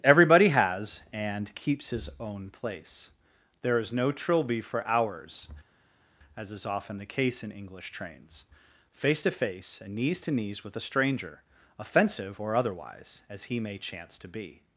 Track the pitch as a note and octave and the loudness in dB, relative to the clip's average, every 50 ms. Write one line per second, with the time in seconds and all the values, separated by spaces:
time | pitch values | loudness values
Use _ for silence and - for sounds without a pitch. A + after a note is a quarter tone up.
0 | - C3+ C#3+ D#3+ E3+ D#3 E3 F3+ G#3 G3+ C#3 C3 G2+ F2+ F2+ G2 G#2+ - - - | 10 10 10 10 10 10 10 10 10 8 8 6 4 4 2 -2 -4 -6 -8 -12
1 | - - - G#2+ G#2+ G#2 G2+ G#2 G#2 - - - - D3+ C#3+ C3+ - - B2 A2+ | -14 -12 -8 -6 -4 -4 -4 -4 -6 -8 -10 -6 -2 -2 -2 -2 -2 -6 -6 -6
2 | - - - - A#2 G#2+ G#2 G2+ G2 F#2+ - - - A2+ G2 E2+ - - - - | -6 -10 -10 -10 -10 -8 -8 -8 -10 -12 -12 -8 -6 -6 -6 -8 -12 -12 -12 -12
3 | - - _ _ _ _ _ _ _ _ _ _ - B2 A#2+ A#2 A2 G2+ A#2 B2 | -12 -14 _ _ _ _ _ _ _ _ _ _ -2 0 2 2 0 0 -2 0
4 | B2+ C#3 C#3 - - - E3+ E3 D3 A#2+ A#2+ A2+ G#2+ - - A2+ - A2 A2+ A#2+ | 0 0 0 -2 0 2 2 2 2 2 -2 -2 -2 -4 -6 -4 -2 2 2 2
5 | A2+ G#2+ F#2 D#2+ - - - - - - - - _ _ _ _ _ _ _ _ | 2 2 -2 -10 -14 -14 -16 -16 -14 -16 -18 -20 _ _ _ _ _ _ _ _
6 | _ _ _ _ - _ - - G#2+ G2 G#2+ G2 - A2+ G2+ G2+ - - G#2 G2 | _ _ _ _ -20 _ -12 -12 -10 -10 -10 -8 -4 -4 -4 -4 -4 -6 -10 -10
7 | G2+ - - - C3+ B2+ A#2+ - - G#2+ F#2+ G2 G2+ F#2 F#2 F#2 - - - - | -10 -6 -2 0 0 0 0 -2 -10 -10 -10 -12 -14 -14 -14 -14 -14 -14 -12 -12
8 | G2+ E2+ D2+ C2 - - - - - _ - _ _ _ _ _ _ _ _ - | -12 -12 -14 -18 -20 -18 -18 -18 -18 _ -20 _ _ _ _ _ _ _ _ -2
9 | - C#3+ D3+ D3+ - F#3+ - - B2+ G#2+ F2+ F#2+ G2+ - - - G#2 G2 G2+ A2 | 0 2 2 2 2 0 0 0 -2 -2 -2 -8 -8 -10 -10 -8 -8 -8 -4 -2
10 | B2 D3 F3+ - - E3+ D3 A#2+ G#2+ G2+ G2+ - - G#2 - A2+ - - - C3+ | 0 0 -2 -2 -2 -2 -2 0 -2 -2 -6 -8 -12 -10 -8 -8 -8 -2 0 2
11 | C3+ C#3 C3+ A#2 F#2+ E2 D2 - _ _ _ _ _ _ _ - G#2+ - - E3+ | 2 2 0 -2 -6 -12 -14 -18 _ _ _ _ _ _ _ -16 -16 2 4 4
12 | G#3 G3+ - - G2 F#2+ G2+ - G#2 G#2+ A2 A#2+ B2+ A2 F#2+ E2+ D2 A#1 G1+ - | 4 4 0 -4 -8 -8 -8 -6 -4 2 2 2 2 2 -2 -4 -12 -14 -16 -16
13 | - - - - _ _ G#2 G2+ - - B2 A#2 A2 G#2 G2+ G2 - - G2 F2 | -16 -16 -16 -16 _ _ -12 -12 -6 -4 -4 -4 -4 -6 -8 -8 -10 -10 -10 -10
14 | E2+ E2+ - - - F#2 F2 A2 G2+ D#2+ C2 - _ _ _ | -12 -14 -14 -16 -14 -12 -10 -10 -10 -10 -14 -20 _ _ _